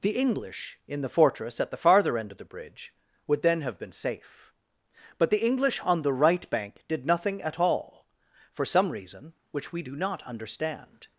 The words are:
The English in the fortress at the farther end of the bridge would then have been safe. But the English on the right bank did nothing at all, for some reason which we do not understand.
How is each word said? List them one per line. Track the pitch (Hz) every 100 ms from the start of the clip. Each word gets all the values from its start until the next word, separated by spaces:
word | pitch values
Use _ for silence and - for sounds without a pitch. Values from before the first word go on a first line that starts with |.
The | 202
English | 247 269 160 98 - - - -
in | 143
the | 135
fortress | - 151 - 120 -
at | 135
the | 127
farther | 165 190 165 120
end | 107
of | -
the |
bridge | 95 92 76 - - _ _ _ -
would | 147
then | 165 170
have | 139 101
been | 101
safe. | - 131 107 - - - _ _ _ _ _ - _
But | 165
the | 208
English | 233 254 269 -
on | - 170
the | 143
right | 127 156 175 -
bank | 113 101 _ -
did | 156 131
nothing | 170 202 196
at | 160 160
all, | 180 135 - _ _ _ _ _ _
for | -
some | 139 175 196
reason | 113 92 92 151 _ _
which | 147 -
we | 170
do | 135 139
not | 190 180
understand. | - 117 110 - 160 131 - _ -